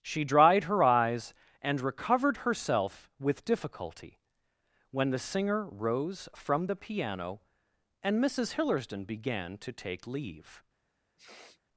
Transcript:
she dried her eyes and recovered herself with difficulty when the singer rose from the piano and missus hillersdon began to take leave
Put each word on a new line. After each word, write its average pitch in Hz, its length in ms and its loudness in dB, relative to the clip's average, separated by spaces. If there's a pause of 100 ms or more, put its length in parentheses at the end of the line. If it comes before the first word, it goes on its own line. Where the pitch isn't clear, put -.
she - 220 -4
dried 156 400 8
her 180 200 2
eyes 120 500 4 (280)
and 143 180 -2
recovered 240 580 0
herself - 800 -2
with 139 260 -2
difficulty - 760 -6 (680)
when 135 220 0
the 127 80 -2
singer 202 460 -2
rose 127 680 -4
from 156 320 -2
the 196 100 -4
piano 104 680 -6 (600)
and 208 180 0
missus 262 340 -2
hillersdon 135 520 -2
began 107 520 -6
to 123 140 -12
take 92 360 -10
leave 120 560 -12 (1120)